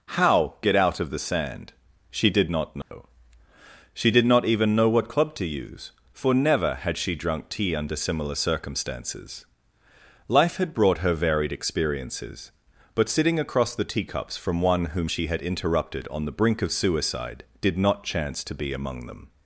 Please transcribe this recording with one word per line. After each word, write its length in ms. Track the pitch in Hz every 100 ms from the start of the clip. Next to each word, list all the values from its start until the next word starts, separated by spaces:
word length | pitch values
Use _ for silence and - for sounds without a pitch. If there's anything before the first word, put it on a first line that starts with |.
| -
How 480 | - 180 98 73 -
get 140 | 104
out 240 | 98 92 -
of 100 | 78
the 100 | 76
sand? 540 | - 85 71 58 82 _ _ _ _
She 200 | - 107
did 220 | 101 82
not 260 | 82 -
know. 320 | 71 - - - _ _ - _ - - - _
She 180 | - 120
did 140 | 120
not 200 | 120 123
even 300 | - 110 107
know 140 | 107 113
what 200 | 113 110
club 260 | - 156 -
to 100 | 87
use. 460 | 73 58 - - _ _
For 220 | - 131
never 400 | 127 143 139 80
had 220 | 65 87 80
she 180 | -
drunk 340 | 82 85 78 -
tea 280 | - 98 78
under 180 | 73
similar 400 | 76 - 80 73
circumstances. 1080 | 71 - 78 80 69 - 62 60 - 50 - _ _ _ _ _ _ - _ -
Life 300 | 127 170 -
had 180 | 180
brought 240 | 131 98 87
her 140 | 90
varied 400 | 82 82 78 76
experiences, 1000 | 73 - - 78 69 65 - 57 - - _ _ _ _ -
but 120 | 110
sitting 300 | - 156 165
across 340 | 147 127 113
the 100 | -
teacups 520 | 101 - 95 69 - -
from 240 | - 85
one 260 | 90 90 85
whom 200 | 90
she 220 | 82 - 80
had 160 | 82
interrupted 680 | 87 92 87 82 - 71 64
on 140 | 71
the 80 | 76
brink 300 | - 113 110
of 100 | 90
suicide 720 | - 98 78 - 62 60 60 - _
did 160 | 101 90
not 260 | 98 101
chance 400 | - 87 73 65
to 100 | -
be 180 | 71 71
among 340 | 65 69 62 60
them. 220 | 50 - _